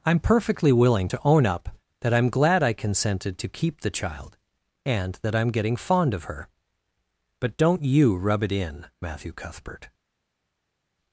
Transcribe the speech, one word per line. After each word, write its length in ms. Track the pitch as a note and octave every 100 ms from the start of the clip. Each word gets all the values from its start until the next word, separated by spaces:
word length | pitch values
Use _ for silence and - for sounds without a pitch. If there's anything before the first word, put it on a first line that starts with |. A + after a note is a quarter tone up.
I'm 160 | - E3+
perfectly 520 | - A3+ G3+ - D3+
willing 380 | A#2+ B2 A2 F#2
to 120 | -
own 200 | C#3+ D#3
up 260 | A2+ F2 - - _ _
that 120 | A#2+
I'm 160 | A#2+ B2
glad 320 | B2+ D3+ F#3
I 100 | C3
consented 640 | A2 G#2+ G2 G#2+ G2 G2+ F#2
to 120 | G2
keep 320 | - E3 -
the 100 | G#2
child 460 | - F#2+ C#2+ A#1+ _ _ _ _ _ C#3
and 320 | A2 F#2 -
that 120 | A2
I'm 160 | A2 A2+
getting 240 | A2 G#2+
fond 400 | A#2+ - F#3 D#3
of 100 | F#2
her, 240 | - D2 - _ _ _ _ _ _ _ _ _
but 180 | B2 -
don't 260 | D#3+ F3+
you 320 | C#3+ C#3 C3+
rub 280 | F2+ G2+ G#2
it 100 | G#2
in, 340 | G2 E2+ D2 - _
Matthew 320 | E2+ D2+ F2
Cuthbert." 560 | - - - - - - _ _ _ _ _ _ _ _ _ _ _ _